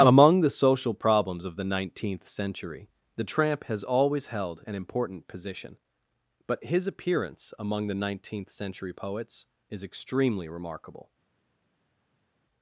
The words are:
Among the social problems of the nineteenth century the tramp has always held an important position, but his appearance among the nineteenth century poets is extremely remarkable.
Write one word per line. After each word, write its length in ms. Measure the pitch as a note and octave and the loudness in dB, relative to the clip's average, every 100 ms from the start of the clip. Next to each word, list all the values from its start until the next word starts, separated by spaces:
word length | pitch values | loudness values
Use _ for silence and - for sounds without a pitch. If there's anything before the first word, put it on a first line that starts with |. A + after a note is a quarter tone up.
| C3+ | 10
Among 340 | C3+ D3 F#3 | 10 10 8
the 80 | D#3+ | 4
social 460 | - C3+ C3 A#2+ | 4 4 4 0
problems 500 | G#2 A2 G#2+ F#2+ F2 | 0 4 4 2 -6
of 120 | F2+ E2+ | -6 -6
the 60 | |
nineteenth 640 | F#2+ F#2+ F#2+ - G#2 F#2 - | -2 -2 -4 -6 -6 -6 -8
century 640 | - G2+ G2 F2 D2+ G2+ _ _ - | -6 -6 -6 -10 -12 -16 _ _ -8
the 60 | |
tramp 420 | A2 - D3+ D3 | -4 0 0 0
has 180 | - G#2+ | -4 -6
always 420 | A#2+ B2+ C#3 D3 | 0 2 2 0
held 380 | - A2 F#2 E2+ | -4 -6 -6 -6
an 80 | - | -8
important 540 | G2+ F#2 B2 G#2+ F2+ - | -8 -4 -4 -4 -8 -12
position, 480 | F#2+ F#2+ F#2 - - _ _ _ _ _ _ - | -12 -10 -12 -14 -18 _ _ _ _ _ _ -6
but 160 | A#2+ | -6
his 240 | A2 F3 F#3 | 0 0 0
appearance 680 | - - E3+ F2 E2 - - | -6 -2 0 -2 -8 -16 -8
among 280 | G#2 G#2 G#2 | -2 -2 0
the 60 | |
nineteenth 560 | G2 G2+ G2+ - G#2 F#2+ | -2 -2 -4 -8 -10 -10
century 440 | - G2+ - F#2+ | -10 -10 -8 -10
poets 560 | - G2+ G#2 A2+ - - _ _ | -8 -8 -6 -8 -14 -18 _ _
is 120 | G#2 | -12
extremely 640 | F#2+ - - B2+ C3+ G2+ E2 | -10 -12 -4 2 2 0 -6
remarkable. 600 | E2+ E2+ E2 - - - _ _ _ _ _ _ _ _ _ _ _ _ _ _ _ | -8 -10 -10 -14 -18 -20 _ _ _ _ _ _ _ _ _ _ _ _ _ _ _